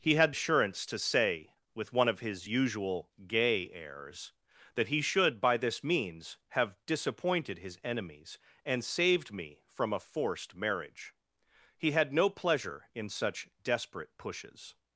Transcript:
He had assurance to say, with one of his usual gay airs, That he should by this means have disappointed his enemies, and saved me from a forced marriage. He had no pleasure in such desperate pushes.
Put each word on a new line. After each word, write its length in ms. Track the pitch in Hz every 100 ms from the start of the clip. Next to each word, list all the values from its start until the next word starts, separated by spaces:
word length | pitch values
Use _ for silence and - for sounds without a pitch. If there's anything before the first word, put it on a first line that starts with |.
He 140 | 156
had 180 | 151 160
assurance 560 | 135 - 151 104 90 -
to 120 | 110
say, 580 | - 131 107 82 78 _ _
with 180 | 110 104
one 160 | 120 123
of 140 | -
his 260 | 117 95 95
usual 640 | 120 131 104 98 90 - _ 95
gay 420 | 113 120 107 87
airs, 600 | 87 78 69 71 73 - _ _ - - -
That 120 | 107
he 140 | 151
should 380 | 143 190 175 113
by 180 | 123 120
this 240 | 123 -
means 560 | 143 170 95 82 - - _
have 260 | 131 117 - -
disappointed 720 | 156 139 120 175 180 123 87
his 220 | 95 87
enemies, 560 | - 120 90 73 78 - _ _
and 200 | - 127
saved 480 | 117 - 175 175 143
me 320 | 101 78 73 _
from 260 | - 113
a 60 | 101
forced 560 | - 156 120 82 -
marriage. 600 | 90 107 95 73 - - _ _ _ _ _ _ _
He 140 | 160
had 220 | 156 139
no 160 | 143 196
pleasure 600 | - 180 151 95 73 -
in 160 | 117 104
such 380 | - 107 - - _
desperate 520 | - 120 - - 78 -
pushes. 580 | 107 - - - - - _